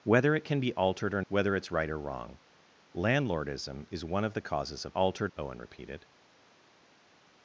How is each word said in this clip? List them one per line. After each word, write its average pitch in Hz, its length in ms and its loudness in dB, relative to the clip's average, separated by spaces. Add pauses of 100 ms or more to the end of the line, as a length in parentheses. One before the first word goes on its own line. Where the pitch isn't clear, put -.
'Whether 127 300 6
it 151 100 0
can 143 160 0
be 127 140 0
altered 95 400 2
or 101 140 2
whether 98 300 2
it's 90 160 -4
right 80 180 2
or 78 100 -4
wrong, 65 400 -8 (560)
landlordism 78 920 -2
is 85 160 -6
one 92 180 -2
of 107 120 -2
the 107 60 -2
causes 73 440 -6
of 78 100 -12
altered,' 95 440 0
Owen 67 220 -8
repeated. 62 480 -14 (1400)